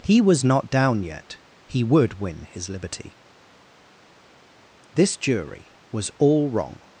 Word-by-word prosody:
He 210 +4 +6
was 185 - +5
not 130 +1 +2
down 130 -6 +2
yet. 80 -3 -13 0.3
He 125 - -2
would 115 -5 +3
win 90 -6 -8
his 90 +1 -11
liberty. 95 -2 -11 1.7
This - - +3
jury - - -5 0.2
was 105 -4 -5
all 145 0 +4
wrong. 110 -4 -6
125 Hz, 130 wpm, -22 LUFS, 95-145 Hz, 1.7 s, He